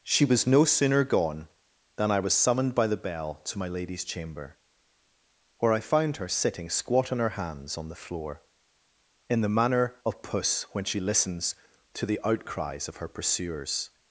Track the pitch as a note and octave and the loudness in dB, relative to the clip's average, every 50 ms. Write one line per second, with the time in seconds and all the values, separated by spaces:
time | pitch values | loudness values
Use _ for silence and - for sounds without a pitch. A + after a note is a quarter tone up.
0 | _ - - - D3 A#2+ B2+ A#2 - C3 C3 C#3 D#3+ D#3 - - C#3+ C3+ C#3 C#3 | _ -2 2 2 6 6 6 4 6 6 6 6 6 6 4 4 4 4 4 2
1 | C3+ C3+ A#2 G2 E2+ D#2 D2+ D#2 D#2 - _ _ _ _ _ _ _ _ _ - | 4 4 4 2 2 2 -2 -6 -10 -14 _ _ _ _ _ _ _ _ _ 0
2 | G#2+ G#2+ G#2 G2 F#2+ F#2+ - - - B2+ A#2+ B2+ C3 C3 A#2+ - A2+ G#2+ G#2+ F#2 | 2 2 4 2 2 2 2 4 4 4 4 2 0 0 2 2 2 2 0 -2
3 | - F#2+ E2+ D#2+ D#2+ D#2 D2 - _ - - G2+ F#2+ F2+ F2+ F2+ F2+ F2 F2+ F2+ | -2 -6 -4 -4 -6 -6 -8 -8 _ -8 -6 -4 -6 -4 -4 -4 -6 -6 -6 -8
4 | - - - F2+ E2 D#2+ D#2 D2+ C#2+ C2+ - _ _ _ _ _ _ _ _ _ | -8 -8 -8 -8 -8 -8 -8 -10 -12 -12 -16 _ _ _ _ _ _ _ _ _
5 | _ _ _ _ _ _ _ _ _ _ _ _ - A2+ A2 A2 A2 - D#3 D3+ | _ _ _ _ _ _ _ _ _ _ _ _ 2 4 4 2 2 2 2 2
6 | D#3 D#3 C#3+ - F#2+ F2+ - - - A#2+ - - E2+ E2 - - - - A#2+ B2+ | 2 0 -2 -4 -4 -4 -2 0 0 0 0 -2 -6 -4 -4 -4 -2 2 2 2
7 | B2+ - B2+ A#2+ A#2 A2 - G#2 F2+ E2 D2+ C#2+ C#2 C#2+ - D#2+ D#2+ D#2+ D#2+ - | 2 0 -2 0 0 -2 -2 -4 -6 -6 -6 -10 -10 -10 -8 -8 -8 -10 -10 -12
8 | - - F2+ E2 D#2 D2+ D2 - _ _ _ _ _ _ _ _ _ _ _ _ | -10 -8 -8 -6 -6 -8 -10 -10 _ _ _ _ _ _ _ _ _ _ _ _
9 | _ _ _ _ _ - A#2+ A2+ A2 G#2 G#2 A2+ A#2 B2 B2+ B2 B2 A#2+ - - | _ _ _ _ _ 0 0 2 2 2 2 2 4 4 4 2 0 0 -2 -4
10 | _ A2+ G#2 - - - - G2+ F2+ - - - - - - G#2 F#2+ - - G2+ | _ -4 -4 -4 -8 -4 -4 -2 0 -2 -2 -4 -6 -6 -6 -6 -4 -4 -4 -2
11 | F2+ F#2+ G#2 - - F#2+ F2+ F2 - - - _ _ _ _ _ _ _ _ - | -2 0 0 0 0 0 -4 -4 -6 -6 -6 _ _ _ _ _ _ _ _ -6
12 | A2+ G2 G#2+ - - A2 A2+ - - - - - D#2 D2 C#2 D2 - - - - | -2 -2 -2 0 2 0 0 0 -2 -8 -6 -6 -6 -6 -6 -8 -8 -10 -8 -8
13 | E2+ D#2+ - - E2+ - - - F#2 F2 D#2+ D2 C#2 - - - - - _ _ | -10 -10 -8 -4 -2 -2 0 0 -2 -4 -6 -6 -6 -6 -6 -6 -6 -8 _ _
14 | _ _ | _ _